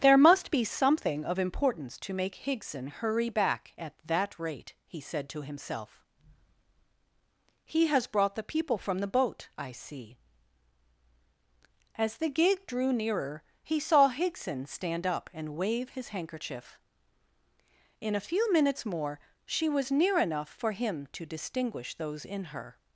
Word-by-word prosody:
"There 275 0 +10
must 345 +7 +9
be 270 -7 +3
something 245 - +2
of 180 - -1
importance 185 - -1
to 195 - -6
make 190 +1 -3
Higson 180 - -4
hurry 230 +7 0
back 190 - 0
at 160 -3 -8
that 170 +4 0
rate," 160 -4 -6
he 165 - -9
said 140 0 -5
to 150 0 -7
himself. 145 0 -8 1.6
"He 325 +1 +3
has 270 -6 +3
brought 200 -1 +2
the 215 0 -7
people 310 -8 0
from 190 -1 -2
the 200 +1 -3
boat, 255 -2 +1
I 130 - -6
see." 125 -1 -12 1.8
As 220 0 -1
the 320 - 0
gig 365 +6 +3
drew 255 -1 0
nearer, 210 - -1 0.2
he 315 0 -1
saw 290 -2 +7
Higson 265 - -3
stand 170 +3 -4
up 180 -1 -1
and 155 -2 -7
wave 230 +9 -1
his 255 -3 -7
handkerchief. 160 - -8 1.2
In 215 -1 -2
a 205 0 -3
few 415 +6 +2
minutes 285 -5 +4
more 155 -8 -4 0.3
she 320 -1 +1
was 280 -2 0
near 350 +7 +4
enough 150 - +1
for 225 -3 -2
him 200 -9 -3
to 165 - -9
distinguish 185 - -4
those 150 -2 -6
in 200 -1 -6
her. 155 -4 -11
205 Hz, 150 wpm, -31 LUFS, -, 1.8 s, There